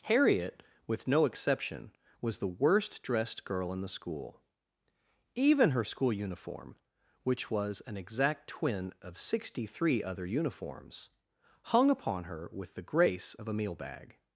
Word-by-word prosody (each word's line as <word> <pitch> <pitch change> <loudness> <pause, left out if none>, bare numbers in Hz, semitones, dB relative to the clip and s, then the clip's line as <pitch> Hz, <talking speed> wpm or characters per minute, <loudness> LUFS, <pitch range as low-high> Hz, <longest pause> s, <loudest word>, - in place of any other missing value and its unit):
Harriet, 220 - +4 0.2
with - - -3
no - - +6
exception, - - -1 0.3
was 115 -2 -2
the 100 - -2
worst 160 - +3
dressed 115 -2 -1
girl 95 -2 -3
in 95 0 -4
the 95 - -5
school. - - -7 0.9
Even 275 - +7
her 125 -3 +2
school 125 +4 0
uniform, 100 -4 -7 0.5
which 125 -1 -1
was 105 -2 -1
an 110 -5 -9
exact 135 - 0
twin 95 -4 -3
of 90 -2 -13
sixty 220 - -1
three 115 +3 +1
other 95 -1 -5
uniforms, 130 - -5 0.6
hung 245 +4 +6
upon 95 - 0
her 85 -1 -9
with 95 -1 -10
the - - -7
grace 150 - +3
of 110 - -13
a 110 - -2
meal 105 -4 -2
bag. - - -11
110 Hz, 150 wpm, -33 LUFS, 95-145 Hz, 0.9 s, Even